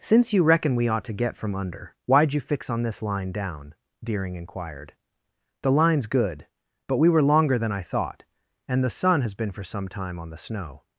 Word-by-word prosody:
"Since 230 0 +5
you 190 -4 +5
reckon 160 -3 +5
we 120 -1 +1
ought 110 -1 0
to 110 -2 -6
get 120 -1 -1
from 105 -2 -5
under, 95 -3 -7
why'd 140 +3 +6
you 150 - 0
fix 140 0 -4
on 115 0 -1
this 115 -2 -3
line 100 -3 -3
down?" 80 -7 -7 0.3
Deering 95 -6 -4
inquired. 85 -4 -10 0.7
"The 135 - +2
line's 155 -4 +4
good, 100 - -1 0.4
but - - 0
we 165 +3 +7
were 165 -2 +5
longer 145 -3 +4
than 115 -2 -2
I 100 - -3
thought, 85 - -4 0.5
and 130 0 +1
the 125 - 0
sun 180 -6 +3
has 110 -5 -3
been 105 -2 -4
for 100 - -9
some 95 +1 -5
time 90 -2 -7
on 85 -1 -10
the 80 +1 -10
snow." 85 - -8
110 Hz, 215 wpm, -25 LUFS, 95-140 Hz, 0.7 s, we